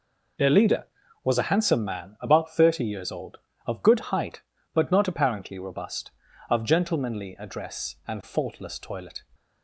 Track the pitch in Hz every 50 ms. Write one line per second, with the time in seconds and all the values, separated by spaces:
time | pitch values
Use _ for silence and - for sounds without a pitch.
0 | _ _ _ _ _ _ _ - 139 139 139 190 233 190 120 - - _ _ _
1 | _ _ _ _ _ 127 127 123 113 - 185 220 220 - 156 120 107 98 92 90
2 | 87 95 104 _ - 113 151 160 160 - - - 160 165 160 - 123 107 104 98
3 | 92 - 101 87 92 90 - _ _ _ _ _ _ - 117 104 - 202 240 214
4 | - - - 175 120 87 - - _ _ _ _ _ _ _ 165 147 - 180 196
5 | 196 190 175 - 147 127 110 101 92 - 95 92 92 95 92 - 90 - - -
6 | - - _ _ _ _ _ - - - 120 113 113 110 151 175 180 - 170 147
7 | 131 123 113 104 101 95 92 - 107 101 - 110 95 - - - - - - _
8 | _ - 110 104 - - - - 135 120 - - 95 87 - - - - 104 92
9 | 90 85 - - - _ - _ _ _ _ _